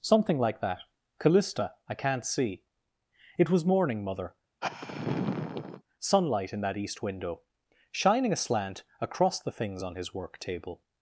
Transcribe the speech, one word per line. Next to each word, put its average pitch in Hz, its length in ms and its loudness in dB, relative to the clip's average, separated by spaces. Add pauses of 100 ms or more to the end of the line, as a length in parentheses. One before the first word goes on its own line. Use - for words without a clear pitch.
"Something 214 380 4
like 113 220 2
that. 92 180 -2 (400)
Callista, 156 560 4 (120)
I 127 60 -6
can't 131 320 -2
see" 113 380 -2 (760)
"It 165 120 4
was 170 160 4
morning, 165 380 2
Mother. 95 300 -6 (1600)
Sunlight 127 540 2
in 104 100 -6
that 98 160 -2
east 101 240 -6
window. 95 400 -6 (500)
Shining 226 400 2
aslant 101 520 -2 (160)
across 180 400 0
the - 120 -6
things 95 320 -6
on 90 120 -8
his 90 180 -8
work 92 280 -10
table. 87 420 -8 (200)